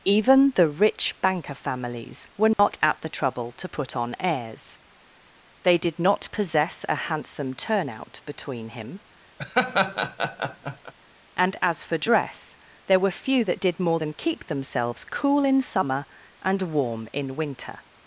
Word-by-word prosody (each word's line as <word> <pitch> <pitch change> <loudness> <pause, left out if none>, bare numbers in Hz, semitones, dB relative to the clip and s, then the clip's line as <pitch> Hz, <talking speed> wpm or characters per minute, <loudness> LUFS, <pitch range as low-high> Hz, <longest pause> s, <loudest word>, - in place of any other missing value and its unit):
Even 260 +7 +7
the 175 -3 +6
rich 180 +9 +2
banker 180 -6 0
families 120 -3 -6
were 220 +2 +4
not 205 -2 +4
at 155 0 +3
the 160 - -4
trouble 125 -5 -2
to 180 +9 -8
put 140 -4 -5
on 120 -1 -2
airs. 130 -12 -3 0.8
They 180 -1 +6
did 170 0 -2
not 190 +4 +2
possess 165 -7 +1
a - - +2
handsome 150 -4 -3
turnout 140 - -3
between 130 -6 -7
him, 115 - -10 2.4
and 185 +1 +3
as 170 -4 +1
for 165 - -2
dress 230 +8 +1 0.3
there 190 -1 +5
were 195 -1 -1
few 265 -3 +3
that 180 - -1
did 180 -3 +1
more 165 -3 +1
than 155 -2 -4
keep 330 - -3
themselves 130 -5 -2
cool 280 0 +2
in 270 0 +5
summer 140 - +1 0.4
and 190 0 +1
warm 125 -10 -2
in 135 -2 -4
winter. 145 -4 -5
165 Hz, 145 wpm, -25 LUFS, 135-195 Hz, 2.4 s, Even